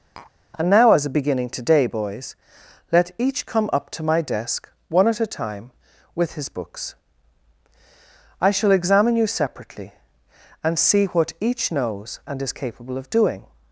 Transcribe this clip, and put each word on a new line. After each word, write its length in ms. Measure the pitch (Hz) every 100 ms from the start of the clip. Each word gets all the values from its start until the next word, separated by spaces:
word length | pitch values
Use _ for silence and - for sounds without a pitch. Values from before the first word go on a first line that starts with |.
| _ - - _ _ -
And 120 | 175
now 240 | 202 240
as 160 | 170 139
a 40 |
beginning 380 | 139 135 131 123
today, 380 | - 123 156 120
boys, 480 | 113 104 107 - - _ - - _ _
let 200 | 170 175 -
each 300 | 262 262 -
come 240 | 226 214
up 160 | 143 -
to 120 | -
my 180 | 156 165
desk, 480 | 151 107 117 - - _ _
one 200 | 170 214
at 120 | 220
a 60 | 220
time, 440 | - 113 104 120 _ _ _ _
with 200 | - 170
his 140 | - 139
books. 460 | - 85 - - - _ _ _ _ _ _ _ _ _ _ _ _ _ _
I 100 | 196
shall 200 | 202 208
examine 460 | 196 170 196 226 233
you 100 | 220
separately, 680 | - 143 - 110 - 101 _ _ _ _ _ _ _
and 160 | 160 165
see 280 | - 202 196
what 260 | 175 156 -
each 320 | 233 247 -
knows 480 | 156 120 101 107 - -
and 160 | 135
is 100 | 135
capable 460 | - 127 - 123 131
of 100 | 131
doing. 380 | 226 190 101 110 _ _